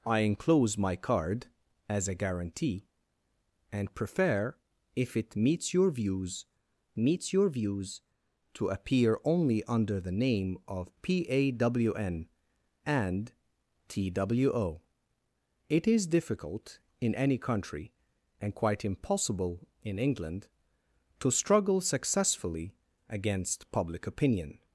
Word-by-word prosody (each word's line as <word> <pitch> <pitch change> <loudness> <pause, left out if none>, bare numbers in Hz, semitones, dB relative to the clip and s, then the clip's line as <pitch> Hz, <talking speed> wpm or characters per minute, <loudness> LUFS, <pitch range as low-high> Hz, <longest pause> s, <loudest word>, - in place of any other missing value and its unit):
I 115 -1 +3
enclose 110 +2 +4
my 95 -3 +1
card, 90 +4 -1 0.4
as 100 -2 0
a 95 - -3
guarantee, 90 0 -3 0.8
and 100 -1 -5
prefer, 110 - 0 0.4
if 125 -1 -2
it 110 - -3
meets 135 +14 +2
your 185 +1 +6
views 95 - -3 0.5
meets 145 +14 +1
your 195 +1 +5
views, 100 -6 -4 0.5
to - - -1
appear 110 +4 +3
only 150 -9 +3
under 110 -4 0
the 90 0 -7
name 95 -4 +1
of 90 -2 -7
PAWN 120 - +1 0.6
AND 115 -6 -1 0.5
TWO. 95 - 0 0.9
It 160 +5 +2
is 225 -4 +5
difficult 165 0 -2 0.2
in 115 -3 0
any 135 0 +3
country, 110 -6 -4 0.5
and 105 -1 -4
quite 105 -2 0
impossible 95 - -1 0.2
in 100 -3 -6
England, 105 - -2 0.7
to 130 - +2
struggle 200 - +5
successfully 100 - +1 0.3
against 100 -3 -2
public 85 +2 -3
opinion. 110 - 0
110 Hz, 105 wpm, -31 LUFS, 95-135 Hz, 0.9 s, your